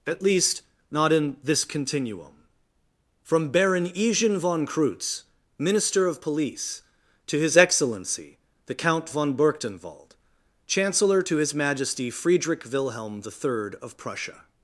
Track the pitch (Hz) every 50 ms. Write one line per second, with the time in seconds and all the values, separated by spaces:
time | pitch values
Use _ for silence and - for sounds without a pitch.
0 | _ - 170 - 190 202 196 180 - - - - _ _ _ _ _ _ 143 151
1 | 156 156 160 160 151 143 131 - - 135 156 - - - - 151 139 - - 143
2 | 131 113 104 87 76 69 71 _ _ _ _ _ _ _ _ _ _ _ _ _
3 | _ _ _ _ _ - 160 160 160 143 123 175 190 190 185 180 175 175 175 185
4 | 214 233 208 196 226 220 202 185 156 180 170 160 147 139 - 175 156 120 87 -
5 | - - - - - _ _ _ _ _ _ - 143 180 202 214 202 - - 196
6 | 185 180 156 - - 156 147 156 151 123 - - - - - - _ _ _ _
7 | _ _ _ _ _ - - 147 160 156 139 165 180 180 - - 156 123 110 95
8 | 92 - - - 78 71 - _ _ _ _ _ _ - 127 - - 170 160 165
9 | 160 - 120 147 147 143 135 120 151 151 143 - - - 95 87 90 85 73 -
10 | - _ _ _ _ _ _ _ _ _ _ _ _ - - 190 196 196 185 -
11 | 214 196 196 190 185 - 170 151 156 139 139 147 143 143 143 131 135 - - -
12 | 127 120 113 - - 170 180 170 - 156 165 - - 113 123 135 135 131 110 117
13 | 110 107 104 104 95 110 - - - 143 123 110 104 101 92 - - 120 - -
14 | - 123 98 - - - - - - _ _ _